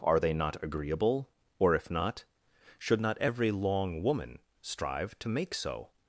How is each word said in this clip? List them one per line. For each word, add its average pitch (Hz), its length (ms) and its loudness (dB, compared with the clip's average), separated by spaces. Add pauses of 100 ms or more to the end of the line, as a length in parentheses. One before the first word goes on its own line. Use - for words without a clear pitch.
Are 80 180 4
they 80 140 2
not 78 300 0
agreeable? 78 640 0 (300)
Or 87 160 6
if - 160 -2
not, 87 320 -2 (540)
should 110 240 2
not 110 180 -2
every 120 320 2
long 98 500 0
woman 104 380 -2 (220)
strive 73 580 -6
to - 100 -6
make 139 240 -4
so? 57 360 -8 (200)